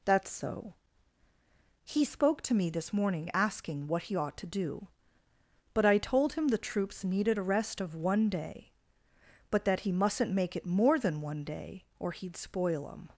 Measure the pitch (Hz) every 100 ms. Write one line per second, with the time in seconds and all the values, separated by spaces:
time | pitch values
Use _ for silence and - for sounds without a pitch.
0 | - 190 - - - 185 208 - _ _
1 | _ _ _ _ _ _ _ _ - 302
2 | 294 - 285 285 - 220 175 160 - 202
3 | 202 170 165 180 208 - - 143 147 170
4 | - 185 147 - 175 196 165 - 196 _
5 | _ _ _ _ _ _ _ 220 208 208
6 | - 254 285 320 302 220 - 208 196 -
7 | 190 190 202 214 185 202 214 - 180 160
8 | 175 202 220 180 160 - - _ _ _
9 | _ _ - - _ 208 202 185 202 180
10 | 196 - 233 190 180 - 175 185 240 311
11 | 190 151 147 151 147 160 160 180 _ _
12 | 175 - 185 165 - 190 180 156 143 -
13 | 160